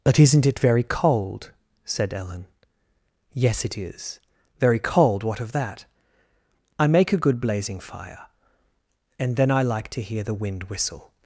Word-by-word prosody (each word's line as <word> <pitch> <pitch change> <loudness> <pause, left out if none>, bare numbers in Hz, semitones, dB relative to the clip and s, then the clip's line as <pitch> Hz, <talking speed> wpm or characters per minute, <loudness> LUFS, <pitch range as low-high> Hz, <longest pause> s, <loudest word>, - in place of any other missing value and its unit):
"But 135 +1 +4
isn't 150 -1 +8
it 135 - +1
very 120 -2 +4
cold?" 120 - -1 0.3
said - - -3
Ellen. 90 -2 -10 0.9
"Yes, 125 -5 0
it - - -6
is - - -10 0.4
very 120 -3 +3
cold? 125 - +3
what 110 -1 -4
of 115 -2 -8
that? 140 -2 -5 0.9
I 150 - +4
make 180 +6 +4
a 195 - +1
good 135 -4 +2
blazing 105 -5 -4
fire; 95 - -15 0.9
and 125 -2 -2
then 135 +1 +3
I 135 0 +3
like 115 -4 -3
to 125 - -7
hear 110 0 -6
the 105 0 -6
wind 95 -2 -7
whistle." 95 - -5
120 Hz, 160 wpm, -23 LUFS, 105-135 Hz, 0.9 s, isn't